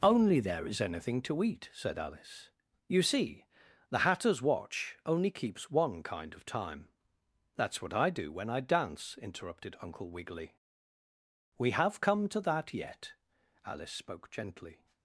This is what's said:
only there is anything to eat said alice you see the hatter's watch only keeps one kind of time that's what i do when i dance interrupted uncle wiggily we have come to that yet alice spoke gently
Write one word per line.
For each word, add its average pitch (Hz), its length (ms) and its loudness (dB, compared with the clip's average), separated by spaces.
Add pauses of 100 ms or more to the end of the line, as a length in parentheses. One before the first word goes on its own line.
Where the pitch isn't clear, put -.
only 208 360 8
there 87 260 0
is - 160 -2
anything 107 420 0
to 156 200 0
eat - 300 -2
said 80 260 -4
alice - 540 -10 (360)
you 180 140 4
see - 440 0 (440)
the 123 100 2
hatter's 180 420 4
watch - 640 -2
only 175 240 2
keeps - 400 -6
one 131 340 0
kind 80 300 -8
of - 120 -18
time 82 440 -6 (640)
that's - 260 -2
what 92 120 -6
i 135 160 4
do 85 220 -4
when 98 180 -6
i 127 100 0
dance 127 580 -2
interrupted 92 640 -10
uncle 87 280 -10
wiggily 87 480 -10 (1000)
we 123 140 4
have 165 280 2
come 208 300 4
to 220 120 -2
that 160 320 0
yet - 400 -8 (500)
alice 78 280 -8
spoke - 380 -12
gently 90 560 -10 (180)